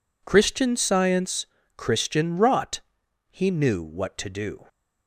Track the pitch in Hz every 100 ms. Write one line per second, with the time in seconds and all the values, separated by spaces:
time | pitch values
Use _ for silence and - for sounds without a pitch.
0 | _ _ - 196 - - 262 240 - 190
1 | 185 185 185 - - _ _ - - 113
2 | - 151 165 175 226 208 - - _ _
3 | _ _ _ - 190 170 143 95 80 82
4 | 95 - 104 98 104 - - _ _ _